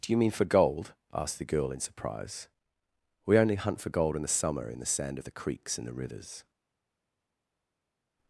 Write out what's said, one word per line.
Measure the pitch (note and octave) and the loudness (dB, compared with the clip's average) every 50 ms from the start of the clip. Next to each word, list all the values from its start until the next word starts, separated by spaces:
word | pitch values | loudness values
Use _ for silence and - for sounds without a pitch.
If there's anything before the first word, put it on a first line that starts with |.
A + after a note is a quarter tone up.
"Do | - - | 0 2
you | A2+ | 4
mean | A#2 A#2 A2 | 4 4 4
for | - - G#2 | 4 2 2
gold?" | E2+ - F#2+ E2+ C2+ C#2+ D#2 F#2+ - - _ _ _ - | 6 8 6 6 6 4 -4 -8 -10 -14 _ _ _ -4
asked | - D2+ D2 - - | -4 -4 -4 -6 -8
the | C#2 | -4
girl | A1+ D#2 D2+ C#2 C2 | -2 0 0 0 0
in | C2 C2 | -4 -6
surprise, | - - - - - A1+ G#1 G#1+ G1+ - - - - _ _ _ _ _ _ _ _ _ _ _ _ _ _ _ _ | -8 -10 -8 -8 -6 -6 -6 -6 -10 -10 -12 -14 -14 _ _ _ _ _ _ _ _ _ _ _ _ _ _ _ _
"We | - G2+ | 6 6
only | A2 A2+ A2 G2+ | 6 6 4 2
hunt | G2+ - G#2 - - | 0 0 -2 -2 -2
for | - - | -6 -4
gold | - E2+ D#2+ D#2 D2 | 0 0 0 2 0
in | D#2 D2 | -2 -2
the | |
summer | C#2 - - - D#2+ D2+ C2+ A#1 A1 | -2 0 0 0 0 -2 -2 -6 -8
in | A#1 B1 | -10 -8
the | B1 | -4
sand | - - - C#2+ C#2 C#2 | -2 -2 -2 -2 -6 -6
of | C2+ - | -8 -10
the | - | -12
creeks | - - - D2+ C2 - _ - - | -14 -6 -4 -4 -4 -4 _ -8 -8
and | - A1+ | -6 -6
the | A#1+ | -8
rivers." | A#1+ B1+ B1+ A#1+ A#1+ G1+ - - - - - _ _ _ _ _ _ _ _ _ _ _ _ _ _ _ _ _ _ _ _ _ _ _ _ _ _ _ _ _ _ _ _ _ _ _ _ | -6 -6 -8 -8 -8 -12 -14 -16 -16 -18 -18 _ _ _ _ _ _ _ _ _ _ _ _ _ _ _ _ _ _ _ _ _ _ _ _ _ _ _ _ _ _ _ _ _ _ _ _